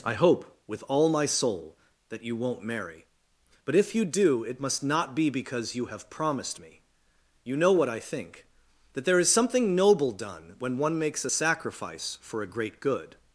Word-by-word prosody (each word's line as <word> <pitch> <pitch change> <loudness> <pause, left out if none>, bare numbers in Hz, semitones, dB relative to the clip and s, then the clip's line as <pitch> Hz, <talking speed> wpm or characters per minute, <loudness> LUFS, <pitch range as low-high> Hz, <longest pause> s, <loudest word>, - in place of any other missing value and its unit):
I - - -2
hope - - +3
with 110 0 -9
all 145 +4 +4
my 150 -2 +2
soul 140 - -1 0.3
that 115 0 -11
you 120 0 -5
won't 120 +1 -4
marry; 95 -8 -8 0.6
but - - -2
if 205 +1 +4
you 225 0 +2
do 170 - +2
it 125 +3 -9
must 135 -1 -2
not 155 +5 0
be 160 -1 +2
because 120 -3 -5
you 125 -1 -3
have 105 -1 -13
promised 155 -5 -4
me. - - -23 0.6
You 130 +4 -5
know 180 +4 +6
what 160 -8 +3
I 115 -2 -5
think - - -10 0.5
that 135 - -8
there 180 -1 +5
is 175 0 +7
something 230 -4 +4
noble 190 -9 +5
done 95 -4 -13
when 125 0 -4
one 155 +3 0
makes 155 -1 -2
a - - -1
sacrifice - - -2
for 110 -2 -7
a 105 - -7
great 110 +1 -6
good. - - -3
135 Hz, 195 wpm, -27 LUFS, 115-160 Hz, 0.6 s, is